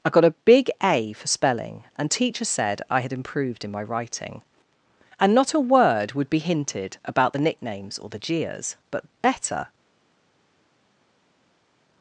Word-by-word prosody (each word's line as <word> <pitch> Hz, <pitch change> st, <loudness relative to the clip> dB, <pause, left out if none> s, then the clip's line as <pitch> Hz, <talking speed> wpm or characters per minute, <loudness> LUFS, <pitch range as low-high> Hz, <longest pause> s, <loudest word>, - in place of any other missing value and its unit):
I 160 Hz, -, +2 dB
got 170 Hz, 0 st, +6 dB
a 165 Hz, -, +5 dB
big 245 Hz, +3 st, +8 dB
A 115 Hz, -, +2 dB
for -, -, -16 dB
spelling, -, -, 0 dB
and 145 Hz, +2 st, -3 dB
teacher 235 Hz, +4 st, 0 dB
said 100 Hz, -, -1 dB
I 130 Hz, +1 st, +2 dB
had 130 Hz, +1 st, -7 dB
improved 130 Hz, -2 st, -5 dB
in 105 Hz, -, -9 dB
my 105 Hz, 0 st, -6 dB
writing." 115 Hz, +2 st, -7 dB, 0.8 s
And 195 Hz, +3 st, +5 dB
not 265 Hz, +4 st, +4 dB
a 315 Hz, -, +3 dB
word 245 Hz, -, +4 dB
would 140 Hz, -1 st, -3 dB
be 155 Hz, -, +3 dB
hinted 145 Hz, -, -4 dB
about 130 Hz, 0 st, +1 dB
the 140 Hz, -, -3 dB
nicknames 100 Hz, -10 st, -4 dB
or 105 Hz, -, -15 dB
the 110 Hz, -1 st, -12 dB
jeers. 165 Hz, +5 st, -4 dB, 0.2 s
But -, -, -4 dB, 0.2 s
better -, -, -1 dB
140 Hz, 155 wpm, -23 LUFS, -, 0.8 s, big